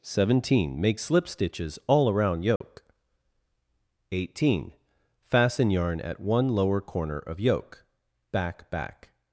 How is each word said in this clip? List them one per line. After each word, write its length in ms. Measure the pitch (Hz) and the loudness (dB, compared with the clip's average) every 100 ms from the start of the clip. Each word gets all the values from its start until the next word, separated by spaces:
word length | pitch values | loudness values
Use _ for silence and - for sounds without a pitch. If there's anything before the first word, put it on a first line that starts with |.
Seventeen, 760 | - - 98 127 - 131 78 67 | -4 0 2 2 4 2 2 0
Make 180 | 104 104 | 0 0
slip 300 | - 170 - | 0 0 0
stitches 500 | - 87 - 80 - - | -4 -4 -2 -8 -8 0
all 200 | 147 127 | 2 4
around 360 | 101 101 85 | 2 0 0
yoke. 400 | 98 110 - - _ _ _ _ _ _ _ _ _ _ _ _ _ | 0 -2 -4 -20 _ _ _ _ _ _ _ _ _ _ _ _ _
Eighteen, 600 | 92 90 - 151 92 50 - _ _ _ _ | -6 -6 0 0 0 -4 -18 _ _ _ _
Fasten 500 | _ 120 120 - 113 | _ 2 2 2 2
yarn 300 | 92 87 82 | 2 0 -2
at 200 | - - | -6 -6
one 260 | 98 117 131 | 0 0 2
lower 340 | 107 95 98 | 2 2 0
corner 380 | - 92 80 73 | -4 -6 -4 -6
of 220 | - 82 | -8 -2
yoke, 440 | 123 87 - - _ _ _ _ _ | 0 0 -4 -20 _ _ _ _ _
back 400 | 98 90 - - | -4 -4 -8 -8
back. 380 | 85 - - - _ _ | -8 -8 -14 -20 _ _